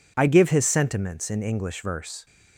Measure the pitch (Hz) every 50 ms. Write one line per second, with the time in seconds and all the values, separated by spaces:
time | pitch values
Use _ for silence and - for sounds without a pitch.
0 | _ _ _ 131 139 143 135 175 185 - 160 151 131 - - 160 143 127 - 104
1 | 98 92 85 80 - - 107 107 104 107 113 107 95 90 82 - - 98 87 78
2 | - - - - - _ _ _ _ _ _